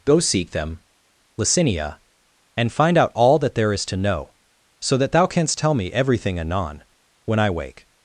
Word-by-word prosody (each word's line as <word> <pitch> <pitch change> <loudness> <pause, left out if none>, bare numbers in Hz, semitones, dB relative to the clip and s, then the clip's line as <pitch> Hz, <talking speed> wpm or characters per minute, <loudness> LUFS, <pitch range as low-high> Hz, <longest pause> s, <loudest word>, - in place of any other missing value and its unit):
Go 150 +3 +5
seek 95 - 0
them, 80 +1 -7 0.6
Licinia, - - +1 0.6
and 115 -1 0
find 155 +8 +3
out 160 - +4
all 125 +7 +5
that 135 -5 -2
there 110 -2 +1
is 100 - -2
to 100 - -5
know, 95 -1 -3 0.5
so 135 - +1
that 135 +1 -1
thou 170 +3 +5
canst 175 -4 -1
tell 155 0 +1
me 95 -9 -3
everything 120 -8 -1
anon, 80 -3 -6 0.4
when 110 -1 -1
I 105 -1 +2
wake." 85 -3 -9
115 Hz, 180 wpm, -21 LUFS, 95-145 Hz, 0.6 s, Go